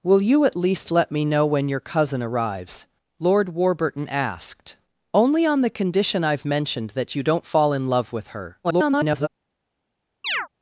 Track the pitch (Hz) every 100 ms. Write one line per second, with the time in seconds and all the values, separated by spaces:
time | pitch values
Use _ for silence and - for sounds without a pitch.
0 | 175 196 202 294 285 - 180 190 - 170
1 | 160 151 151 147 151 147 139 135 - 165
2 | 147 135 117 120 113 95 90 - - _
3 | _ _ 170 202 180 165 185 170 160 143
4 | 147 139 127 87 - - - - _ _
5 | _ 196 247 311 320 285 240 - 190 180
6 | 202 190 160 147 143 147 147 131 110 131
7 | 123 143 131 165 - 160 151 139 131 123
8 | 117 117 - 107 87 - 175 165 196 277
9 | 151 139 151 _ _ _ _ _ _ _
10 | _ _ - 762 - _